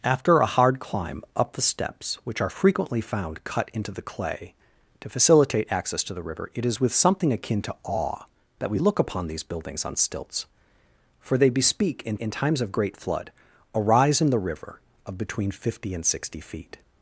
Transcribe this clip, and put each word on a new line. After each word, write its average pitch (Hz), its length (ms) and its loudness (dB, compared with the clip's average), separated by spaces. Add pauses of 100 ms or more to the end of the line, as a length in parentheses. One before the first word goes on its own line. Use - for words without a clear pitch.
After 131 360 4
a 120 80 4
hard 131 320 4
climb 85 420 -6 (140)
up - 180 0
the - 80 -6
steps - 600 -4
which - 180 -6
are 101 80 0
frequently 185 520 2
found 90 420 -6
cut - 280 -2
into 107 200 -6
the 92 100 -8
clay, - 540 -8 (440)
to - 100 -12
facilitate 135 640 4
access 90 340 -2
to 95 100 -8
the 87 80 -8
river, 80 320 -8
it 117 100 -4
is 117 160 0
with 127 100 4
something 180 400 2
akin 107 300 -2
to - 220 -8
awe 82 420 -4 (320)
that 101 140 -4
we 107 80 0
look 202 180 2
upon 90 300 -2
these 80 160 -8
buildings - 420 -8
on - 100 -6
stilts, - 520 -6 (720)
for - 180 -2
they 135 120 6
bespeak, 131 540 0
in 107 140 -2
in 110 120 -4
times 143 320 0
of 101 100 -2
great 104 280 0
flood, 80 320 -4 (440)
a 110 60 2
rise 123 400 6
in 151 80 4
the 123 100 2
river 87 440 -6 (240)
of 95 100 -10
between 101 340 -2
fifty - 440 -4
and 82 100 -6
sixty - 360 -4
feet. - 420 -14 (180)